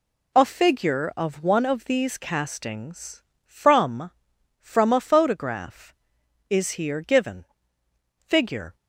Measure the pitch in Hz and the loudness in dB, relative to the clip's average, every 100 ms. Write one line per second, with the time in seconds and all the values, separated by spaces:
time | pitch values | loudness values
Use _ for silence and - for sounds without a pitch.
0 | _ _ _ 254 269 - 349 262 170 135 | _ _ _ 2 2 2 2 2 -2 -2
1 | 151 - 160 147 165 214 262 254 - 254 | -4 -4 -6 -2 2 2 2 -4 -2 -4
2 | 262 - - 160 147 - 117 110 123 175 | -4 -6 -6 -6 -6 -8 -10 -10 -12 -14
3 | - - _ _ _ - 285 277 147 117 | -18 -20 _ _ _ 2 4 4 2 -4
4 | 170 _ _ _ _ _ - 226 220 247 | -10 _ _ _ _ _ -2 2 4 2
5 | - 311 320 190 135 110 87 - - _ | 4 2 2 -2 -6 -6 -10 -16 -20 _
6 | _ _ _ _ _ 190 185 - 151 147 | _ _ _ _ _ -2 -2 -6 -6 -6
7 | 160 269 170 92 - _ _ _ _ _ | 2 2 2 -14 -20 _ _ _ _ _
8 | _ _ _ 320 247 120 85 _ | _ _ _ 0 0 -8 -10 _